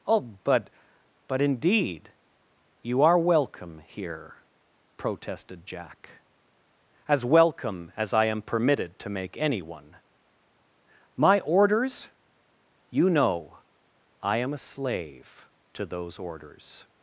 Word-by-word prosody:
"Oh, 225 Hz, -1 st, +4 dB
but 100 Hz, -5 st, -1 dB, 0.6 s
but, 130 Hz, +1 st, 0 dB
indeed, 145 Hz, -, +1 dB, 0.7 s
you 125 Hz, +4 st, +1 dB
are 170 Hz, +3 st, +7 dB
welcome 145 Hz, -, 0 dB
here," 80 Hz, -, -12 dB, 0.5 s
protested 90 Hz, 0 st, -8 dB
Jack. 85 Hz, -7 st, -15 dB, 0.8 s
"As 145 Hz, -4 st, +1 dB
welcome 125 Hz, -, +3 dB
as 110 Hz, -2 st, -3 dB
I 110 Hz, -, +5 dB
am 110 Hz, -1 st, -1 dB
permitted 115 Hz, -4 st, 0 dB
to -, -, -9 dB
make 95 Hz, -2 st, -7 dB
anyone. 85 Hz, -, -4 dB, 1.2 s
My 200 Hz, +1 st, +6 dB
orders, 205 Hz, +10 st, +2 dB, 0.8 s
you 185 Hz, -, +3 dB
know 90 Hz, -, +1 dB, 0.6 s
I -, -, 0 dB
am 125 Hz, +4 st, -2 dB
a 145 Hz, -, -8 dB
slave 85 Hz, -, -8 dB, 0.2 s
to -, -, -6 dB
those 85 Hz, -1 st, -9 dB
orders." 80 Hz, -5 st, -13 dB
115 Hz, 105 wpm, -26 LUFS, -, 1.2 s, are